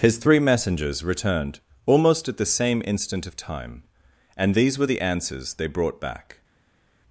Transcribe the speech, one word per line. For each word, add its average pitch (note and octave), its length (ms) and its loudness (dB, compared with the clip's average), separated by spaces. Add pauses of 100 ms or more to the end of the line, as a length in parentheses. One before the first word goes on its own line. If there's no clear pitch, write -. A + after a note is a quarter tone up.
His A#2 160 4
three D3+ 220 4
messengers F2 640 0
returned E2+ 560 -2 (260)
almost D#3+ 420 4
at C3 100 -6
the G#2 80 0
same A#2+ 400 0
instant F#2+ 420 -4
of F2+ 100 -14
time, B1+ 480 -12 (540)
and F#2+ 180 2
these C3 240 4
were C#3+ 80 2
the C3 160 0
answers F2 540 -4
they D#2+ 140 -4
brought D#2 340 -2
back. - 380 -12 (720)